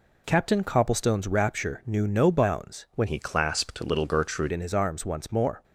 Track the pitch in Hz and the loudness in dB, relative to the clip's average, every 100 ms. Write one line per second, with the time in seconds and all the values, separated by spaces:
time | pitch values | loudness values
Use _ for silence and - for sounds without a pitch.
0 | _ _ - 165 - 208 190 127 117 117 | _ _ 0 0 2 -2 2 2 4 2
1 | 123 107 98 101 104 - 92 67 - 104 | 2 0 0 0 0 -2 -6 -6 -2 0
2 | 104 104 160 165 110 65 50 - - - | 2 4 4 4 2 0 -8 -18 -10 -4
3 | 110 76 - 80 78 - - - - 78 | -2 -2 -2 0 0 -2 -6 -8 -2 0
4 | 76 78 78 - 76 87 87 101 98 80 | 2 0 0 -2 -2 -2 -2 0 -2 -4
5 | 98 80 - 110 117 - _ | -6 -6 -4 -2 -2 -4 _